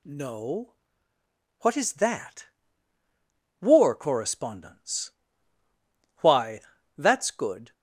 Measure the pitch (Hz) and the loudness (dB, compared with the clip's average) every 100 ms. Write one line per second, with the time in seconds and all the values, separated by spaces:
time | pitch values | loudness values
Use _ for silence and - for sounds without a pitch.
0 | 160 143 135 110 113 190 247 _ _ _ | -14 -10 -10 -8 -6 -8 -10 _ _ _
1 | _ _ _ _ _ _ 233 294 247 - | _ _ _ _ _ _ -2 0 -6 -2
2 | 220 156 - - - _ _ _ _ _ | -2 -2 -12 -20 -20 _ _ _ _ _
3 | _ _ _ _ _ _ 196 311 170 113 | _ _ _ _ _ _ 6 6 6 0
4 | 151 123 104 - 120 101 82 - - - | -4 -2 -4 -6 -10 -10 -18 -20 -10 -10
5 | - _ _ _ _ _ _ _ _ _ | -10 _ _ _ _ _ _ _ _ _
6 | _ _ 165 131 113 110 - _ _ - | _ _ 4 4 0 -12 -20 _ _ 0
7 | 165 254 - - 113 95 120 _ | 2 2 -2 -6 -6 -6 -14 _